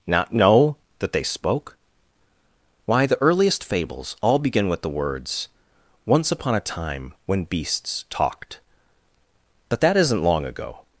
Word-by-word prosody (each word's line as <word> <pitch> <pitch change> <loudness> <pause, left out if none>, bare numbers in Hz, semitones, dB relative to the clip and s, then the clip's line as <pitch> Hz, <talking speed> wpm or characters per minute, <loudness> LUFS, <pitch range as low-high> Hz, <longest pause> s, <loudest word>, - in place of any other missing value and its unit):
'Not 85 +4 +1
know 115 +8 +6 0.2
that - - -4
they - - 0
spoke? - - -3 1.1
Why, 125 +5 +3
the 135 - 0
earliest 180 +6 +4
fables 65 -7 -5
all 140 - +4
begin 120 -8 0
with 85 -2 -2
the 80 - -4
words 70 -3 -4 0.6
"Once 155 +2 +3
upon 135 -8 -1
a - - +1
time 70 -9 -7
when 95 -1 -1
beasts 85 -3 -3
talked," - - -4 1.1
but 120 - -2
that 170 +5 +5
isn't 130 - +3
long 85 -4 +2
ago! 65 - -10
100 Hz, 140 wpm, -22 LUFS, -, 1.1 s, know